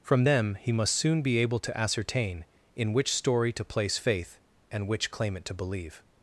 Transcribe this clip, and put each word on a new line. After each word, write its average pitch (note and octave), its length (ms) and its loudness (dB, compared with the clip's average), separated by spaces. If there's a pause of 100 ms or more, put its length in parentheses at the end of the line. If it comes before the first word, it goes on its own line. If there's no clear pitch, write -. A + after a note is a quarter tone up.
From B2+ 240 4
them A#2+ 320 4
he - 160 -4
must A2+ 240 2
soon D#3+ 260 2
be B2+ 180 2
able A#2 200 2
to - 180 -6
ascertain G#2+ 680 -2 (280)
in G#2+ 200 -2
which C3+ 200 0
story A#2+ 400 2
to - 120 -6
place G#2 320 0
faith F#2+ 420 -2 (320)
and G#2 160 -4
which G#2+ 240 -2
claimant G2 360 -4
to - 60 -8
believe. F#2 520 -8 (180)